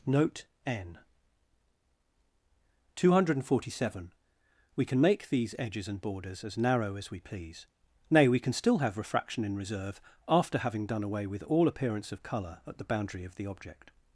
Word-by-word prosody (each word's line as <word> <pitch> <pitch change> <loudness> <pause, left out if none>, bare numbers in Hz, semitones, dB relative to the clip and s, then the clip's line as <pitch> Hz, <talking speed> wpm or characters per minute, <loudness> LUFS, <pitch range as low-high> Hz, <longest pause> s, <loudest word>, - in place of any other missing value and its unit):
Note 140 +4 +2 0.2
N. 95 - -5 2.0
Two 180 - +6
hundred 165 -7 +5
forty 130 -3 0
seven. 100 -8 -5 0.6
We - - +2
can 130 - 0
make 185 +8 +5
these 120 -6 0
edges 110 -6 -5
and 100 -2 -7
borders 95 -2 -8
as 110 -2 -9
narrow 115 -4 +2
as 100 +2 -10
we 95 - -9
please; 85 -4 -13 0.4
nay, 155 -3 +9
we 125 +1 +5
can 125 +2 -1
still 235 - +3
have 110 -2 -1
refraction 110 +2 -2
in 100 -1 -3
reserve 100 -1 -7 0.3
after - - +4
having 105 -1 -3
done 110 -1 -3
away 100 0 -4
with 100 +1 -8
all 160 +2 +4
appearance 110 -8 -3
of 105 - -10
colour 95 -9 -7
at - - -14
the - - -8
boundary 100 -4 -4
of 90 0 -15
the 105 - -7
object. 100 -2 -13
105 Hz, 175 wpm, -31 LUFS, 100-130 Hz, 2.0 s, nay